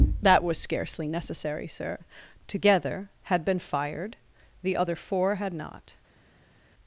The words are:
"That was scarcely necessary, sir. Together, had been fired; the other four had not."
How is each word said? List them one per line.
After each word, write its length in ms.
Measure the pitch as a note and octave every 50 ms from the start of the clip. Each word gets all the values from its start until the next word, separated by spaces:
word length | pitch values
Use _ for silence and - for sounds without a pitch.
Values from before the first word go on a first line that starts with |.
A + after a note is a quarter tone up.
| - - - -
"That 220 | - G3 F#3 D#3+ F3
was 140 | F3 D#3+
scarcely 500 | - - - E3 - - - - - D#3
necessary, 600 | D3+ E3 E3+ E3+ - E3 - - D3+ D3 - -
sir. 320 | D#3+ - - - D#3+ F3 - - - - - - - - - -
Together, 640 | - - F3+ C#3 G3+ G3+ F3 - C3+ - F3 G3+ - _ _ _
had 200 | - F#3 E3+ D#3
been 160 | F#3+ F#3+ F3+
fired; 560 | - - - C#3 D3 D3 D#3+ - F3+ A3 A#3 - _ - _ - - - _ - -
the 140 | F#3+ F3+
other 180 | - F3+ E3+ E3+
four 400 | - - - G3+ F#3 F#3 G3 G#3
had 180 | F3+ G#3 F#3+ F3
not." 440 | D#3 D3+ - - - _ - - _ _ _ _ - _ _ _ _ _ _ _ _ _ _ _ _ -